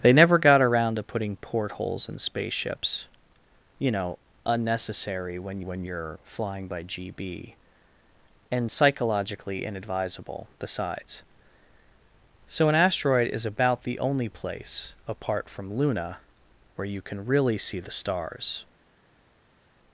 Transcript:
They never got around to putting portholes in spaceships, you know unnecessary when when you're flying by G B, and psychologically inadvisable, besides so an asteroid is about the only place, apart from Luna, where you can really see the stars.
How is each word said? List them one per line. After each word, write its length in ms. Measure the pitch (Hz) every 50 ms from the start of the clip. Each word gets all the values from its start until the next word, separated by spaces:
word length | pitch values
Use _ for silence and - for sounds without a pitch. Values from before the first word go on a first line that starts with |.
They 120 | - 127 127
never 260 | 147 165 170 175 165
got 220 | 165 147 139 135
around 340 | 131 120 120 117 117 113 110
to 80 | 110 104
putting 320 | - - 117 110 104 98
portholes 680 | - - - - 113 107 104 - - 101 95 92 101 - -
in 80 | 104
spaceships, 880 | 104 - - _ 107 101 98 - - - - - - - - - - - - _ _ _ _ _ _ _ _ _ _ _ _ _ -
you 120 | 135 131
know 260 | 110 98 92 90 - _ _ _ _ _ _
unnecessary 960 | - 117 117 113 113 113 113 - 117 110 - - 104 95 92 90 90 90
when 240 | 90 92 98 95 98
when 260 | 90 92 90 92 90
you're 360 | 87 90 85 82 80 78 - -
flying 440 | - - - 110 101 98 98 95
by 140 | 92 95 85 87
G 280 | 92 - - 92 95 -
B, 420 | - 101 92 87 87 - - - _ _ _ _ _ _ _ _ _ _ _ _ _ _ _ _ _ _ _
and 220 | 127 123 120 113
psychologically 960 | - - 147 143 139 - 127 113 107 101 101 101 104 - - 101 98 95 -
inadvisable, 840 | 107 101 95 95 101 92 95 95 90 - - - - - - - - - _
besides 640 | - - - - 98 87 85 - - - - - - _ - - _ - _ _ _ _ - _ _ _ _ _ _ _ _ _ _ _ _ _ - -
so 200 | - - 160 151
an 60 | 151
asteroid 560 | 156 175 190 - - - 139 131 123 120 -
is 140 | - 120 113
about 380 | 110 107 - 127 127 123 - -
the 140 | 123 120 -
only 280 | 127 135 139 135 120 107
place, 640 | - - - 90 - - - - - - - - - - - -
apart 400 | 110 - - - 107 101 - -
from 240 | - - 98 95
Luna, 440 | 101 120 147 147 120 90 85 85 87 - - _ _ _ _ _ _ _ _ _ _
where 140 | - 98 101
you 120 | 101 98
can 240 | - - - 101 101
really 320 | 117 135 143 139 127 110
see 240 | 101 - - - 90
the 120 | 87 -
stars. 720 | - - - 101 95 90 82 - - - - - - - - _ _ _ _ _ _ _ _ _ _ _ _ _ _ _ _ _ _ _ _ _ _ _ _ _